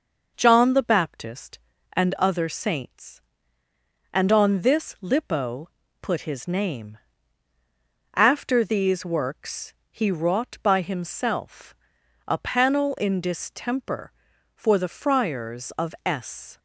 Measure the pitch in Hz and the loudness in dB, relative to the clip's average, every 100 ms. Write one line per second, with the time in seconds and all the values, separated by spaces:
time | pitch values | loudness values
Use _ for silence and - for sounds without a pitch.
0 | _ _ _ - 240 233 247 262 247 208 | _ _ _ 4 6 8 6 2 2 2
1 | 160 - 113 123 - - _ _ _ - | 2 -6 -12 -12 -16 -20 _ _ _ 0
2 | 180 - 190 175 165 - - 151 - _ | 0 2 0 0 -4 -4 -4 -4 -8 _
3 | - - _ _ _ _ _ _ _ _ | -20 -20 _ _ _ _ _ _ _ _
4 | _ - 190 214 202 196 202 311 - - | _ 0 4 4 4 2 2 2 -2 -12
5 | 180 294 _ 151 123 123 160 _ _ _ | -2 -2 _ -2 -2 -6 -12 _ _ _
6 | - 170 - 135 - 185 202 127 107 107 | -4 -4 -4 -8 -4 -4 -2 -6 -10 -16
7 | _ _ _ _ _ _ _ _ _ _ | _ _ _ _ _ _ _ _ _ _
8 | _ - 220 285 - 247 202 208 190 185 | _ 4 4 4 0 0 2 0 2 0
9 | 175 165 131 - - - - _ _ - | -2 -2 -2 -6 -14 -14 -16 _ _ -4
10 | 214 165 170 196 247 - 214 190 170 185 | -2 0 0 0 -4 -2 2 2 0 -6
11 | 175 - 240 160 98 - - _ _ _ | -6 -4 -2 -2 -6 -20 -20 _ _ _
12 | _ _ - 160 - 247 262 285 285 - | _ _ -6 -4 -2 0 2 2 -2 -2
13 | 202 190 180 175 - - - 254 - 123 | -2 0 -2 -6 -10 -10 -6 -6 -4 -8
14 | - _ _ _ _ _ 226 196 180 - | -8 _ _ _ _ _ 2 2 0 -4
15 | 285 269 202 131 113 120 - - 165 - | 0 0 0 -4 -8 -10 -10 -6 -6 -4
16 | - 139 - - - - | -4 -4 -6 -18 -20 -20